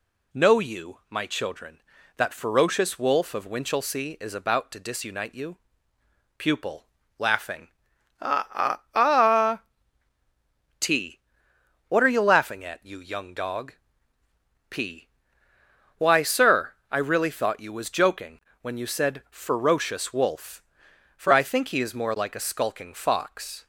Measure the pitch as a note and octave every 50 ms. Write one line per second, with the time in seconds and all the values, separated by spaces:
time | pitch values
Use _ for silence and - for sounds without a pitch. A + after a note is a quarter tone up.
0 | _ _ _ _ _ _ _ C3 D#3 G3+ A3+ A#3 F#3 B2 A2 F#2 E2 E2+ F#2+ _
1 | _ _ G#2+ G#2+ G2+ F#2+ - - A#2 F#2+ F2+ - E2+ D#2+ D#2+ _ _ _ _ -
2 | - _ _ - A#2+ G#2+ - - - A2+ G#2+ B2+ D#3 F3 - - F#3+ F3+ - -
3 | B2 B2+ C3+ D#3+ F3 - - G#2 G2 G2 G#2+ B2 C#3 - - C#3 - - - C#3
4 | C3+ D3+ D#3+ _ - A2 G2 G2+ - A2 A2+ B2+ - _ - G#2 F#2+ A2+ A#2+ -
5 | - G#2+ F#2+ G2+ G#2 - - B2 C#3 E3 F3+ _ _ _ _ _ _ _ _ _
6 | _ _ _ _ _ _ _ _ - D#3 D3+ - - F#2+ D#2+ - _ _ _ _
7 | _ _ _ _ A2+ A2+ A2 A2 - - F#2 D#2 D#2+ _ _ _ _ _ _ _
8 | _ _ _ _ - - C#4+ - - - - - - C4+ - - _ _ _ A3+
9 | A#3+ D4 D4+ C4 A3+ A3 A3+ A3+ A3 A3 A3+ A3 _ _ _ _ _ _ _ _
10 | _ _ _ _ _ _ _ _ _ _ _ _ _ _ _ _ - - D#3 B2
11 | F#2+ E2 - _ _ _ _ _ _ _ _ _ _ _ _ _ _ _ F3 A3
12 | B3 C4 A#3+ A#3 G#3 G3+ F#3+ E3 - - G#2+ F#2+ F#2 F2 E2+ - _ G2 G2 F#2+
13 | F2+ F2+ G2+ G2+ F#2+ F2+ F2+ F2+ F#2 F#2+ F#2 G#2+ C3 C3+ - _ _ _ _ _
14 | _ _ _ _ _ _ _ _ _ _ _ _ _ _ - - A#2 F2+ E2 E2
15 | _ _ _ _ _ _ _ _ _ _ _ _ _ _ _ _ _ _ _ _
16 | D#3+ E3 E3 D#3+ D3+ - - - B3+ A#3 D#3+ G2+ E2 - _ _ _ _ - C#3+
17 | C#3+ C#3 E3 E3 D#3+ D#3+ - - A#2+ G#2+ G#2+ - G#2 G#2+ G#2+ A2+ A2+ - - -
18 | F3+ F#3+ F3+ - - E2 E2 - _ _ _ _ - B2 A#2+ A#2+ A#2+ A#2+ - -
19 | D3 C#3+ C3+ C3+ _ _ _ - - - C3+ A#2 A#2+ D3 E3+ D3+ - - G2 F#2
20 | - - - B2+ C3 G2 D#2+ - - - - - _ _ _ _ _ _ _ _
21 | _ _ _ _ - - C#3 C3+ C#3 - - B2+ - - - C3+ B2 A2+ A#2 A#2+
22 | A#2 A2+ A2 G#2 G#2 G2+ - G2+ - - - - A#2+ A2 - - F#2 F2 F2 -
23 | - D3+ A#2 F2 - - _ - - - - - _